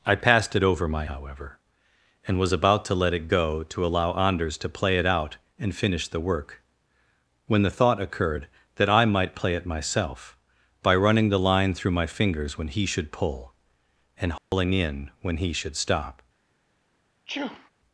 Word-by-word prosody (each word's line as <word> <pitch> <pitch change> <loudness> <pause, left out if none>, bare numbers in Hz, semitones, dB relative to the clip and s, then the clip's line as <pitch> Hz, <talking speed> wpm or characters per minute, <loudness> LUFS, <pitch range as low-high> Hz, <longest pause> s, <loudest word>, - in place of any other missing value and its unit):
I 100 - +4
passed 115 0 +5
it 100 - +3
over 90 -2 +2
my 75 0 -3
however, 70 -3 -12 0.7
and 95 - 0
was 95 -1 +1
about 100 +3 +4
to 100 - 0
let 90 -2 +1
it 80 -2 -4
go 80 -2 +1
to 85 +3 -4
allow 85 0 0
Anders 90 -4 0
to - - -6
play 95 -3 +1
it 90 - +1
out 85 -4 0 0.2
and 95 -2 -4
finish 90 -7 -1
the 85 - -5
work, 80 -7 -5 0.8
when 105 -2 +3
the 100 - +3
thought 120 -3 +3
occurred 95 - -3 0.3
that 100 0 +3
I 115 +3 +7
might 95 -5 +1
play 90 - -1
it 85 +1 -5
myself, 80 -2 -4 0.5
by 95 -1 +5
running 105 +2 +5
the 100 -1 +2
line 95 -1 +3
through 95 +1 -2
my 85 -2 0
fingers 80 -6 -2
when 80 -2 -6
he 100 -4 -2
should 90 -5 -3
pull, - - -6 0.6
and - - -2
hauling 95 -1 -2
in 75 -7 -2
when 85 -2 -3
he 90 -3 -3
should - - -5
stop. - - -2
90 Hz, 175 wpm, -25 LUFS, 80-95 Hz, 0.8 s, I